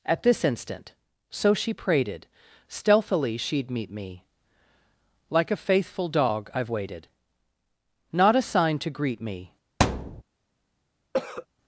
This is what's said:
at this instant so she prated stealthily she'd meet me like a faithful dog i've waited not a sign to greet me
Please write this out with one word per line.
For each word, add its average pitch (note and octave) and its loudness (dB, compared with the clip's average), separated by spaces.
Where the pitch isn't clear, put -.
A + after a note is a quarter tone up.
at D#3+ 0
this A#3+ 4
instant - -4
so - 2
she A3 -2
prated B2 0
stealthily E3+ 2
she'd C3 -4
meet A2+ -6
me F#2+ -12
like D#3+ 2
a - -4
faithful F#3+ 0
dog A#2 0
i've A#2+ -2
waited F#2+ -6
not G3 4
a C4 4
sign D#3+ 0
to E3 -6
greet C3+ -4
me F#2 -10